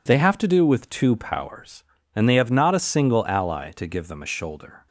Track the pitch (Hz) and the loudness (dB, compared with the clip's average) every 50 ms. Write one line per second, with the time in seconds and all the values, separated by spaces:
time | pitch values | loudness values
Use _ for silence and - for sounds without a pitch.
0 | _ - - 139 156 190 202 - 220 190 180 180 170 151 135 - - _ - - | _ 2 2 4 4 2 2 0 0 2 4 4 4 4 2 0 -2 _ -4 0
1 | 139 127 120 107 - - 80 71 69 - - - - - - - _ _ _ _ | 2 2 0 0 -2 -8 -8 -8 -8 -12 -16 -18 -20 -20 -20 -20 _ _ _ _
2 | _ _ _ 104 110 123 123 127 123 117 123 131 147 175 190 180 - - - 151 | _ _ _ 0 2 4 4 4 2 2 2 2 2 2 0 0 -2 -2 0 0
3 | 143 131 117 113 101 - 95 98 92 87 80 71 69 67 - - - 82 87 90 | 2 4 2 2 0 0 -2 -2 -2 -2 -6 -6 -10 -12 -10 -10 -10 -6 -6 -8
4 | 80 80 78 73 71 - - - 87 80 76 73 - - - - _ _ | -8 -8 -14 -12 -10 -10 -10 -8 -8 -10 -10 -14 -16 -20 -20 -20 _ _